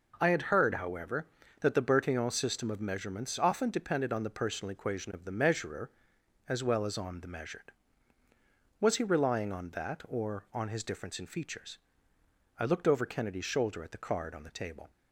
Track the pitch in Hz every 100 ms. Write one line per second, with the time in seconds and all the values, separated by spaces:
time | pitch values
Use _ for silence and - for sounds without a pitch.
0 | _ - 175 170 - 196 127 92 90 90
1 | 82 131 - _ - - 151 143 123 135
2 | 151 127 120 - 127 - 113 104 104 98
3 | 101 95 127 - 165 180 247 - - 143
4 | 131 113 110 - 113 - 98 98 107 95
5 | - 90 92 98 147 160 80 76 117 _
6 | _ _ _ _ - 127 123 113 104 104
7 | 92 87 87 85 80 - - _ _ _
8 | _ _ _ _ _ _ _ _ 214 220
9 | 214 165 135 117 104 92 87 85 82 156
10 | - 120 107 101 _ 123 110 110 - 98
11 | 117 - 90 - - - - - _ _
12 | _ _ _ _ _ - 117 180 170 135
13 | 123 - 107 92 - 143 113 85 82 -
14 | - 95 80 78 76 - 87 76 76 _
15 | _